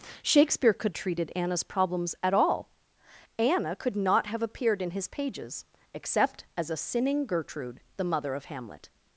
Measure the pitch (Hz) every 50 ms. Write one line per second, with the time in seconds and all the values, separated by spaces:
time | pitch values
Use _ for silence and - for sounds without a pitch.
0 | - - - - - - - 294 311 294 - - - 226 202 - - 208 - -
1 | - 190 170 165 165 - - 180 175 180 180 165 - _ - 196 185 175 180 175
2 | 175 175 - _ - 185 190 202 285 359 - 90 - _ _ _ _ _ _ _
3 | _ - - - - _ _ - 226 254 339 330 185 156 185 _ - 262 190 208
4 | 196 190 190 233 - 202 214 226 226 220 - - 254 226 214 185 185 175 170 196
5 | 185 - - - 285 277 190 - 131 120 - - - _ _ _ _ _ - 151
6 | - - - 208 233 - - - - _ _ - 165 147 160 - - - - 233
7 | 254 269 285 294 285 208 190 170 156 - - 151 131 123 123 135 _ _ _ -
8 | 185 175 170 151 127 143 131 139 - - 147 131 123 104 78 - - - _ _
9 | _ _ _